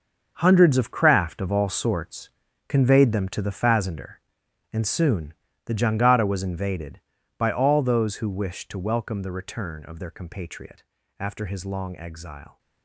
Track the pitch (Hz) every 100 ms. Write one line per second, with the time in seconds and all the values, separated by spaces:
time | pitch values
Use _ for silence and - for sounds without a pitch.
0 | _ _ _ - 170 185 170 131 - -
1 | 160 120 82 - 92 101 101 - 120 90
2 | 80 - - _ _ _ _ 139 127 135
3 | 135 107 95 - 101 - 120 113 92 76
4 | - - _ _ _ _ _ 110 110 -
5 | 165 98 76 - _ _ - 107 117 107
6 | 123 123 104 98 95 85 98 92 73 71
7 | _ _ _ _ 113 101 135 147 123 120
8 | 110 - 110 95 95 - - 98 95 117
9 | - 101 95 92 - - 92 78 78 82
10 | 87 - 87 98 87 - - - _ _
11 | _ _ 101 - 101 95 98 98 92 90
12 | 85 80 85 73 - _ _ _